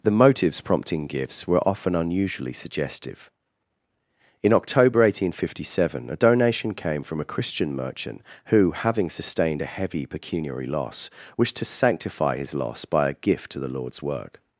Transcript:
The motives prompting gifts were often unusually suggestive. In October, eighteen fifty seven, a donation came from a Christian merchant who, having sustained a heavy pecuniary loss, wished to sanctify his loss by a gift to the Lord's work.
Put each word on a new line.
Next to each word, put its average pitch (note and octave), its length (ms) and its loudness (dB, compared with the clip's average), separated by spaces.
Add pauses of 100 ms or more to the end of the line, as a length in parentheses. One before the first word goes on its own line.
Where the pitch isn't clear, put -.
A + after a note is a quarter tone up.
The G#2+ 80 4
motives A2 500 4
prompting D#2 440 -2
gifts C2+ 420 -6
were F2 200 2
often F#2 280 0
unusually E2+ 580 -2
suggestive. - 760 -8 (1120)
In G#2 100 4
October, A#2 520 4
eighteen G2 280 2
fifty - 360 -6
seven, D2+ 420 -2
a C#2 60 -6
donation A#2 580 4
came D2+ 300 -4
from D#2 180 -6
a - 100 -8
Christian - 440 -2
merchant B1+ 480 -8 (220)
who, G2+ 260 6
having A2 400 0
sustained D#2+ 500 -2
a - 160 -6
heavy F2 300 -4
pecuniary D2 600 -6
loss, C2+ 440 -4 (260)
wished A#2+ 200 2
to - 80 -4
sanctify E2+ 720 0
his C#2 180 -8
loss B1+ 320 -4
by C#2+ 240 2
a C#2 40 -4
gift - 380 0
to C#2+ 80 -8
the C2+ 80 -6
Lord's B1+ 360 -8
work. C#2 400 -8 (180)